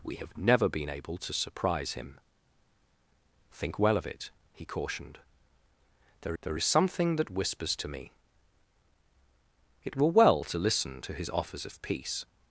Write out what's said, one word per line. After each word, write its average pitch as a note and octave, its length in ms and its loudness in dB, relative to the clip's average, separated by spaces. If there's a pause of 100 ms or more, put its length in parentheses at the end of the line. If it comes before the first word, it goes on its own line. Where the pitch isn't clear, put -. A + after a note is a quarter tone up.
We - 120 -6
have - 220 -12
never A2+ 300 4
been D2 220 -4
able D2 280 -8
to - 160 -10
surprise - 600 -2
him. C2 260 -12 (1300)
Think - 260 -6
well G#2 200 4
of D#2 100 -2
it,' - 240 -10 (220)
he - 120 -14
cautioned; D2 540 -6 (1000)
'there E2 200 -4
there D#2 140 -4
is D2 80 -2
something E3+ 520 4
that D3+ 200 -2
whispers - 400 -2
to - 120 -8
me C2+ 240 -8 (1700)
it - 120 -6
were C#3+ 140 4
well E3 340 8
to - 140 -4
listen C#2 440 0
to - 120 -8
his E2 160 -6
offers - 360 -2
of - 160 -14
peace.' - 420 -6 (280)